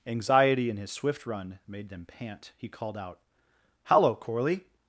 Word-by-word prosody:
Anxiety 125 +2 +3
in 110 - -6
his 100 -1 -11
swift 145 +8 -4
run 95 -5 -10
made 100 0 -13
them 85 -3 -15
pant. 110 0 -15
He - - -12
called 110 -2 -10
out: 90 -4 -12 0.6
"Hallo, - - +5
Corley!" 150 +11 -3
115 Hz, 160 wpm, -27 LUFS, 100-130 Hz, 0.6 s, Hallo